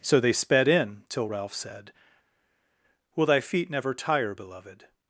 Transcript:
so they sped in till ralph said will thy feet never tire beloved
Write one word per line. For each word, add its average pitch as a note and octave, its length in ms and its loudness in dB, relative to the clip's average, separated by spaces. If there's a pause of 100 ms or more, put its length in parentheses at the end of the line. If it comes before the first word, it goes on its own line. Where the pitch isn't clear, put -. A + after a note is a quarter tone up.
so - 180 4
they A#2+ 140 4
sped C3 340 2
in A#2+ 420 0
till A#2 200 -4
ralph G2+ 260 -8
said G#2+ 380 -14 (1200)
will D#3+ 120 2
thy C#3+ 140 4
feet F3 280 -2
never C3+ 240 -4
tire B2+ 420 -2
beloved F#2+ 520 -18 (240)